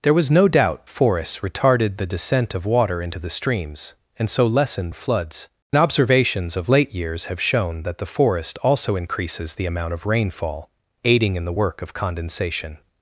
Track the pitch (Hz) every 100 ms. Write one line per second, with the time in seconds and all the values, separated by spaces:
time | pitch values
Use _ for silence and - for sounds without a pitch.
0 | 143 156 139 156 196 147 101 76 - -
1 | 123 87 80 - 98 - 135 123 110 98
2 | 92 90 - 135 120 92 98 120 104 87
3 | 87 82 85 - - 113 76 73 - _
4 | _ _ 110 - 117 123 - - 87 -
5 | - 110 80 - - _ _ 143 160 -
6 | 123 131 123 101 87 92 90 139 143 92
7 | 82 82 - 92 - 123 90 82 85 85
8 | 95 - 131 87 80 - 123 139 - 95
9 | 87 - 87 - 82 - 90 85 82 85
10 | 104 113 104 - 82 76 - _ _ _
11 | 120 120 107 90 85 87 101 - - -
12 | 95 85 85 - 90 - 80 80 _ _